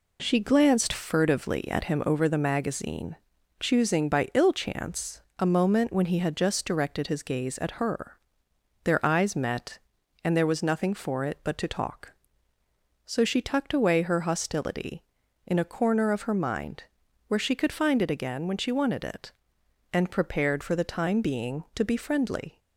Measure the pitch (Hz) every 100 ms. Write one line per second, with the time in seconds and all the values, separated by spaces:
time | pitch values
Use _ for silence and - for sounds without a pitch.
0 | _ _ - 240 202 277 294 240 - -
1 | - 160 160 139 - - - - - 151
2 | - 151 160 156 143 139 143 143 - 80
3 | - 160 _ _ _ _ - 240 233 165
4 | 151 143 - 247 359 - - - - -
5 | - - _ - 185 180 185 214 233 190
6 | 175 175 175 151 185 - - 165 143 -
7 | 147 147 - 131 127 - - - 233 -
8 | - - _ _ _ _ _ _ - 156
9 | 147 160 196 151 123 120 - - _ _
10 | _ _ 165 165 160 160 160 160 185 202
11 | - 131 135 - - - 165 - - -
12 | - _ _ _ _ _ _ _ _ _
13 | - - 226 254 - 277 - 294 202 165
14 | 170 170 165 165 - 156 - - - -
15 | _ _ _ _ - 175 170 - 226 220
16 | 220 208 - 208 139 92 73 - - _
17 | _ _ _ 214 - 254 311 - 311 269
18 | 170 147 131 127 170 190 - 254 277 139
19 | 65 - - _ _ _ _ _ _ 175
20 | 180 - 170 - 143 143 - 170 170 -
21 | 170 214 165 127 120 143 - - 214 233
22 | - 294 247 - - _ _